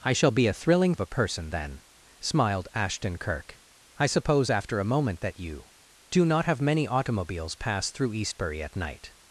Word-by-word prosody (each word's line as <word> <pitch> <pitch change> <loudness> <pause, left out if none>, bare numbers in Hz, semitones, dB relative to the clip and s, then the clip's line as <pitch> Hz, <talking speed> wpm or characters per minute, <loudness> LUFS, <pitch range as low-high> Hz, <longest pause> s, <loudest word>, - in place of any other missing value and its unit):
"I 130 - +3
shall - - +5
be 125 -3 +4
a 105 - +2
thrilling 175 - +4
of 170 - -2
a - - -2
person, 90 - -2
then," 75 -5 -7 0.4
smiled 95 -3 +1
Ashton 85 - -2
Kirk. - - -6 0.4
"I - - +4
suppose," 140 -4 +3
after 100 +1 0
a - - 0
moment, 120 - 0
"that - - -5
you 80 -5 -11 0.4
do 180 -1 +5
not 160 +1 +3
have 170 -3 +1
many 150 +1 +2
automobiles 95 -10 -2
pass 100 0 -2
through 130 -4 -2
Eastbury 90 -7 -4
at 75 - -10
night?" - - -8
110 Hz, 185 wpm, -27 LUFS, 90-145 Hz, 0.4 s, shall